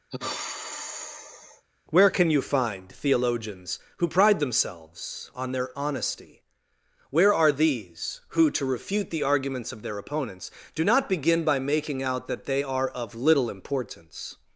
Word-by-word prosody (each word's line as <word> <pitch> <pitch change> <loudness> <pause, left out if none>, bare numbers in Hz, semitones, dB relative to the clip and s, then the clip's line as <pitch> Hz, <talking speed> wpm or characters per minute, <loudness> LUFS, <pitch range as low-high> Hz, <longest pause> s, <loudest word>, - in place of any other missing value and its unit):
Where 195 +5 +8
can 175 -3 +3
you 145 -3 +4
find 110 -9 -1
theologians 120 -9 -1 0.2
who 170 -1 +1
pride 200 +3 +5
themselves 85 - -2
on 130 0 -4
their 130 0 -2
honesty? 145 0 -4 0.7
Where 180 +8 +6
are 155 -5 +5
these 130 - -1
who, 165 -2 +4
to - - -1
refute 175 - -2
the 160 -2 -2
arguments 135 -3 0
of 110 - -9
their 105 - -5
opponents, 105 -7 -5 0.2
do 160 - -1
not 240 +8 +3
begin 165 -1 +2
by 140 -3 +3
making 145 0 -1
out 130 -1 -3
that - - -4
they 135 0 0
are 130 -1 -1
of 120 -3 -7
little 135 -1 +4
importance? 100 -5 -7
135 Hz, 140 wpm, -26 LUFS, 120-155 Hz, 0.7 s, Where